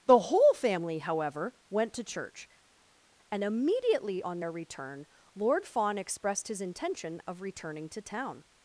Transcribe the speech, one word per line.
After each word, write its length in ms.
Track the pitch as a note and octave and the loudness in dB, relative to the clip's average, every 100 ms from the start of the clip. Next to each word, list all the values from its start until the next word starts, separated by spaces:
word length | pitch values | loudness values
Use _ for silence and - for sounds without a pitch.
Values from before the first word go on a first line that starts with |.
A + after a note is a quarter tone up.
| - | 10
The 100 | B3 | 8
whole 360 | - F4+ C#5+ | 8 8 8
family, 420 | G#4 B3 F3+ E3+ D#3+ | 8 2 0 -2 -4
however, 560 | D3 D#3+ D3+ D3 G3 - _ | -2 0 -2 -4 -6 -8 _
went 240 | G3+ A3 | -2 -2
to 100 | - | -4
church, 460 | A3 F3 A#2+ - - - _ _ _ _ _ _ _ | -8 -8 -10 -14 -20 -20 _ _ _ _ _ _ _
and 120 | G3+ | -4
immediately 800 | G3+ A3 C#4+ A#4+ B4 E4 G#3 F#3 | -2 0 2 2 2 2 0 -4
on 200 | F3+ F3 | -4 -4
their 140 | E3+ | -6
return 540 | E3 D#3+ - C3+ C#3 D3+ - - G3 | -6 -10 -12 -12 -12 -16 -20 -20 -2
Lord 300 | G#3+ E4 G4 | 0 0 0
Fawn 320 | A#3 G#3 G3+ | -2 -2 -2
expressed 500 | F#3 - G3+ G3+ - | -6 -4 -2 -2 -6
his 140 | G3+ | -6
intention 600 | F#3+ F3 E4+ F4+ E3 E3+ - | -6 -6 -6 -4 -8 -8 -10
of 140 | F3+ | -10
returning 480 | G3 - D#3+ D#3 D#3 | -10 -10 -10 -8 -10
to 100 | A3 | -12
town. 460 | - G#3+ B3+ C3 - _ | -8 -8 -8 -10 -18 _